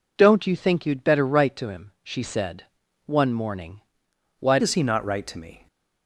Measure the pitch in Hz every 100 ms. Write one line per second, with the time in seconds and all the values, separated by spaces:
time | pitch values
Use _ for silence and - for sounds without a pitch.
0 | _ - 208 214 - 175 190 175 151 135
1 | 160 147 131 147 139 - 117 90 101 _
2 | - - 117 113 92 85 - _ _ _
3 | - 147 135 117 110 95 82 101 _ _
4 | _ _ _ _ 131 135 220 185 131 110
5 | 101 101 - 85 82 - _ _ _ _